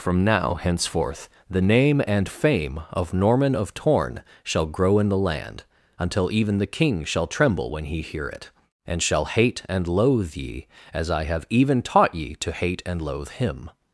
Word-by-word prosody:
"From 90 +1 +1
now, 100 -4 +2
henceforth, 85 +1 -2 0.2
the 95 0 -1
name 130 +9 +5
and 100 -3 +1
fame 80 - 0
of 90 -2 -4
Norman 120 +9 +3
of 105 -7 -2
Torn - - 0 0.2
shall 80 - 0
grow 95 +6 +2
in 105 0 +2
the 100 - +1
land, 90 -7 -3 0.4
until 90 +1 -1
even 110 -2 +1
the 100 - +1
King 110 - 0
shall - - -1
tremble - - +1
when 75 0 -7
he 80 +2 -6
hear 80 - -7
it, - - -12 0.4
and 85 -1 -4
shall - - +2
hate 115 +1 +2
and 95 -2 -2
loathe 100 - +2
ye 65 -1 -10 0.3
as 80 +2 -3
I 80 -2 0
have 80 -1 -4
even 130 +2 +4
taught - - +4
ye 80 -3 -7
to - - -4
hate 90 0 -3
and 90 -2 -5
loathe 75 -2 -7
him. - - -5
90 Hz, 185 wpm, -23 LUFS, 85-110 Hz, 0.4 s, name